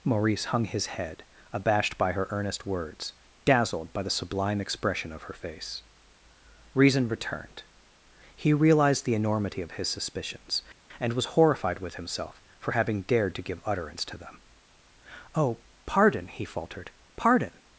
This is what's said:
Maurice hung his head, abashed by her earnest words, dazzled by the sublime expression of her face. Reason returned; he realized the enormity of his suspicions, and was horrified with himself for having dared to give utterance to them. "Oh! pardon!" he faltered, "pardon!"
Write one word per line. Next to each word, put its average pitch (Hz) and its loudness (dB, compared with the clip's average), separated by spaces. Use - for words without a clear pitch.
Maurice 110 2
hung 117 0
his 101 -4
head, 80 -8
abashed 104 0
by 92 2
her 95 -2
earnest 101 -4
words, 87 -6
dazzled 104 2
by 101 -2
the 95 -4
sublime 98 -2
expression 92 -4
of 78 -12
her - -12
face. - -12
Reason 131 6
returned; - -8
he 151 2
realized 147 6
the 117 2
enormity 107 0
of 82 -8
his - -6
suspicions, - -6
and 117 0
was 123 -4
horrified 127 4
with 90 -8
himself - -8
for - -2
having 113 0
dared 104 2
to - -6
give 87 -6
utterance 85 -4
to - -12
them. - -18
"Oh! 131 2
pardon!" 147 4
he - -6
faltered, - -10
"pardon!" 220 2